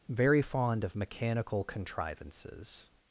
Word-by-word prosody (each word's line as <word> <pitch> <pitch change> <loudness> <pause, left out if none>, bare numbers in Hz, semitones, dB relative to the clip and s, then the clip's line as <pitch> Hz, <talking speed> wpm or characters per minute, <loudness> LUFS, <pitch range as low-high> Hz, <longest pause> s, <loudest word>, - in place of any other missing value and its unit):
"Very 140 +4 +6
fond 120 -5 +1
of 95 +1 -6
mechanical 105 +1 -1
contrivances. 100 -2 -4
115 Hz, 95 wpm, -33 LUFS, 105-125 Hz, -, Very